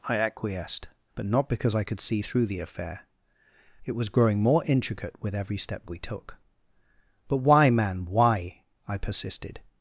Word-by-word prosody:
I 115 Hz, -, -1 dB
acquiesced, 105 Hz, -4 st, -4 dB, 0.3 s
but -, -, -8 dB
not 130 Hz, +7 st, 0 dB
because 120 Hz, -2 st, -1 dB
I 110 Hz, -, 0 dB
could 100 Hz, -, -8 dB
see 105 Hz, +1 st, +6 dB
through 120 Hz, +3 st, -1 dB
the 100 Hz, -4 st, -7 dB
affair. -, -, -11 dB, 0.8 s
It 125 Hz, -, -5 dB
was 120 Hz, -2 st, -1 dB
growing 110 Hz, -3 st, +2 dB
more 145 Hz, +9 st, +3 dB
intricate 135 Hz, -4 st, -2 dB
with 105 Hz, -1 st, -6 dB
every 100 Hz, 0 st, -5 dB
step 95 Hz, -, 0 dB
we 85 Hz, -1 st, -11 dB
took. 85 Hz, -, -11 dB, 0.9 s
"But 140 Hz, -, -1 dB
why, 150 Hz, +2 st, +6 dB
man, 100 Hz, -6 st, -1 dB
why?" 100 Hz, -2 st, +1 dB, 0.2 s
I 100 Hz, -, -5 dB
persisted. 100 Hz, -, +1 dB
110 Hz, 165 wpm, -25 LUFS, 100-120 Hz, 0.9 s, see